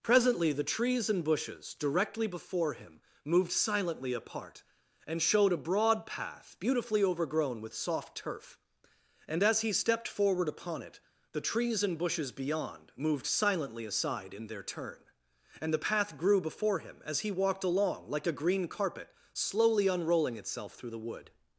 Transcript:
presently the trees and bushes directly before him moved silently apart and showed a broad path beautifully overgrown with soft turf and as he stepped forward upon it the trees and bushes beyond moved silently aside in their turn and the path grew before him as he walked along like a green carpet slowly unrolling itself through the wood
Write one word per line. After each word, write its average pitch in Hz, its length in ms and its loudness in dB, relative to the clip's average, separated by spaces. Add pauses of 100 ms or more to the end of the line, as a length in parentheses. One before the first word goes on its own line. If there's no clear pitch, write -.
presently 226 480 6
the 143 120 0
trees 240 480 2
and 185 120 4
bushes 135 520 0
directly 190 500 0
before 170 480 -2
him 90 280 -14 (220)
moved 170 280 2
silently 175 640 0
apart 113 500 -8 (420)
and 165 160 -4
showed 202 320 4
a 165 40 2
broad 196 500 2
path - 520 -8
beautifully 214 440 2
overgrown 151 580 0
with 110 140 -8
soft - 420 -4
turf - 400 -10 (680)
and 165 160 0
as 208 180 4
he 226 100 0
stepped 226 360 0
forward 185 420 2
upon 170 320 -6
it 87 180 -14 (340)
the 151 80 -2
trees 233 420 0
and 180 160 -2
bushes 160 320 -2
beyond 131 640 -4
moved 147 300 0
silently 143 580 0
aside 104 500 -4
in 107 140 -8
their 101 160 -8
turn - 400 -10 (560)
and 156 140 -2
the 151 120 -6
path 208 300 0
grew 185 240 4
before 170 400 -2
him 78 240 -14
as 165 160 -4
he 208 100 -2
walked 190 360 0
along 170 440 0
like 147 160 -2
a 170 60 2
green 175 380 0
carpet 175 400 -4 (240)
slowly 214 540 2
unrolling 165 500 2
itself 104 380 -8
through 117 160 -8
the 113 60 -6
wood 110 320 -8 (280)